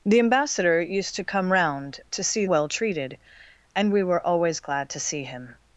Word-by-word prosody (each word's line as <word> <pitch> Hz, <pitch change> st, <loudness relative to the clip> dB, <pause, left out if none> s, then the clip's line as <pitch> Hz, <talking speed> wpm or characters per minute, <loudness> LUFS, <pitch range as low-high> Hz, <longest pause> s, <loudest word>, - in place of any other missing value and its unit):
The 210 Hz, +3 st, +5 dB
Ambassador 235 Hz, -, +3 dB
used 190 Hz, +2 st, -3 dB
to 200 Hz, -, -4 dB
come 190 Hz, 0 st, -1 dB
round 140 Hz, -7 st, +1 dB
to 195 Hz, -, -4 dB
see 205 Hz, +1 st, +1 dB
well 155 Hz, -5 st, +2 dB
treated, 155 Hz, -, -3 dB, 0.6 s
and 200 Hz, +2 st, +2 dB
we 205 Hz, -1 st, +3 dB
were 175 Hz, -1 st, +1 dB
always 170 Hz, -2 st, 0 dB
glad 140 Hz, -1 st, -4 dB
to 145 Hz, -, -7 dB
see 145 Hz, +1 st, -3 dB
him. 125 Hz, -1 st, -14 dB
175 Hz, 185 wpm, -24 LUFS, 145-200 Hz, 0.6 s, The